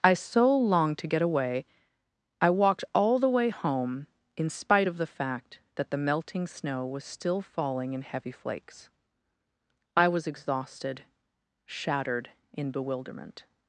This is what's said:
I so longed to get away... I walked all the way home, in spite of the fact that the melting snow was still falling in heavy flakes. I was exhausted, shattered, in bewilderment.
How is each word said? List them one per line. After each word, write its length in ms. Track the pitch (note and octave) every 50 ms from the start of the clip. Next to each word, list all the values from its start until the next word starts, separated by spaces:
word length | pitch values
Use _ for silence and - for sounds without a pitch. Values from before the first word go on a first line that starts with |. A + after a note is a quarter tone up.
| -
I 100 | F#3 F#3
so 420 | F3 - - - A#3 A#3+ C4 C#4
longed 400 | C#4 B3 G#3+ F#3+ E3+ D#3+ D#3 D3+ -
to 80 | -
get 140 | D#3 D#3+ D#3+
away... 440 | E3+ E3+ E3 C#3 C3 B2 B2 B2+ - _ _ _ _ _ _ _ _ _ _ _ _ _ _ _ E3+
I 60 | F3
walked 340 | F3 F#3+ G3+ G3 G3 - - _ -
all 240 | G3 G3+ A3 B3 B3+
the 100 | C4 C4
way 200 | B3 B3 A#3+
home, 600 | A#3+ G3+ - - D#3 C#3 C3 B2+ B2+ B2+ C3+ D3 _ _ _ _ _ _
in 120 | - D#3+ D#3+
spite 380 | - - - - G#3 G3+ G3
of 120 | F#3 F3
the 100 | E3+ E3
fact 520 | - _ - C#3 C3 B2+ A#2+ _ _ - - _ _ _
that 160 | - C#3+ _
the 80 | C#3+
melting 480 | C#3+ C#3+ D3 D3 D#3+ E3 - - F3+ F3+
snow 400 | - - - - C#3+ C3+ C3 B2+
was 180 | C3 C3+ C#3 C#3
still 380 | - - _ - F3 F3+ G3
falling 520 | F#3+ _ _ - D3+ C#3 C3 C3 B2+ C3 C3+
in 100 | C3 C3+
heavy 260 | - - C3 _ C3
flakes. 600 | B2+ - _ B2+ G#2 D#2+ _ - - - - _ _ _ _ _ _ _ _ _ _ _ _ _ _ _ _ _ _ _ _ _ _
I 120 | E3+ F3
was 200 | F3 F3 E3+ D#3
exhausted, 760 | E3+ C#3+ - - - C3+ C3 C3 - - - - C3+ C3 C3 - _ _ _ _ _ _ _ _ _ _ _ _
shattered, 680 | - - - - E3 D3 C#3 C3+ C3 B2 A#2+ B2 - _ _ _ _
in 200 | - - C#3+ C#3
bewilderment. 720 | B2+ C3+ C3 C3+ C3 B2+ B2+ - - - - - _ - - _ _ _ _